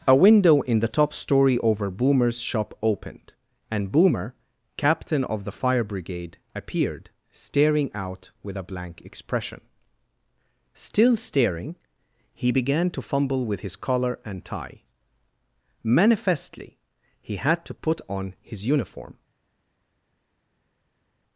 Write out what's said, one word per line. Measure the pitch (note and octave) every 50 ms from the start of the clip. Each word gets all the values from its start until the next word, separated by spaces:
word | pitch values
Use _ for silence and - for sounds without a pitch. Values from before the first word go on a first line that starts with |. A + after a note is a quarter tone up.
| _
A | - C3
window | C3+ E3+ G#3 A3+ G#3+ F3 F3 D3+ C#3+
in | - - A#2 A2
the | A2
top | A2 - - D3+ D3 -
story | - - - C#3+ C3+ C3+ C3+ B2+ -
over | - A2+ G#2+ G#2 G#2 G2
Boomer's | F#2 G2 B2 C3+ C#3+ C3 B2 A#2+ A#2 -
shop | - - - A2 G#2+ - - _
opened, | - A2 G#2 - - - A#1 - _ - _ _ _ _ _ _ _ _
and | A2 G#2 G2+ G2
Boomer, | A2 D3+ F#3+ F#3 B2 F#2 F#2 B2 - _ _ _ _ _ _ _ _
captain | - - C#3+ E3 - - - D#3+ C#3 C3
of | - A2 G#2+ G2
the | G2+
Fire | - - - B2+ B2+ B2 A2+
Brigade, | G#2 G#2 F#2+ F2 - F2+ F2 F2 E2+ - _ _ _ _
appeared, | G#2 - - - E3+ C#3+ F#2 D2+ D2 - - _ _ _ _
staring | _ - - - - C#3+ D3 D3+ D3+ D3+ C#3+ - -
out | G#2 F#2+ F#2 F#2+ - - - _ _
with | - G#2 F#2+
a | G2
blank | F2+ - F#2+ F2+ F2+ F2 E2+ - -
expression. | G#2 - - - - - A#2 - - - - _ _ _ _ _ _ _ _ _ _ _ _ _ _ _ _ _ _ _ _ _ _
Still | _ - - - - - A3+ B3+ A#3+ A3
staring, | - - - C#3+ B2 G2 E2+ E2 F#2 C#3+ F3 _ _ _ _ _ _ _ _ _ _ _
he | _ _ B2 B2
began | A#2+ C3 B2+ C3+ C#3 D#3+ F3 F3+
to | - -
fumble | - - - C#3 C#3 C3 C#3 C3 B2
with | A2 G#2 G2
his | - F#2+ -
collar | - - - B2+ B2+ B2+ B2 - - _
and | A2+ G2 F#2 -
tie; | - - E2+ C2+ - - - _ _ _ _ _ _ _ _ _ _ _ _ _ _ _ _ _ _ _ _ -
manifestly | A2 A#2 D#3 G3 A#3 A3+ G#3+ - G3 E3+ - - - - - - - _ _ _ _ _ _ _ _ _ _
he | _ - G#2+
had | F#2 - C#3 E3+ - _
to | - D3
put | _ - D#3 E3 - -
on | - G2 G2 F#2+ F#2+ F#2 _
his | _ - A2 F#2+ G2
uniform. | A#2 D3 D3 - - - C2 A#1 - - _ _ _ _ _ _ _ _ _ _ _ _ _ _ _ _ _ _ _ _ _ _ _ _ _ _ _ _ _ _ _ _ _ _ _ _ _ _ _ _ _ _ _ _